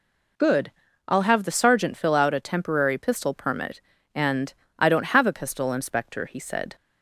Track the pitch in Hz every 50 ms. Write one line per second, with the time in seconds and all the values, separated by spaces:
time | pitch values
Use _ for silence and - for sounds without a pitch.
0 | _ _ _ _ _ _ _ _ 294 320 202 143 - - _ _ _ _ _ _
1 | _ - 185 196 190 214 233 220 196 170 - - - 240 247 208 - 156 - -
2 | - 160 151 147 143 147 147 139 _ - - 175 180 - 156 147 139 135 135 135
3 | - - 240 - - 143 139 - - 139 127 - 76 - - - _ _ _ _
4 | _ _ _ 147 147 139 135 131 135 135 - _ _ _ _ - 160 160 160 156
5 | 185 - - 262 269 214 - - 143 - - - 135 131 123 131 - - - 117
6 | - _ - - 87 - - 131 - - - 50 50 50 - _ _ _ _ _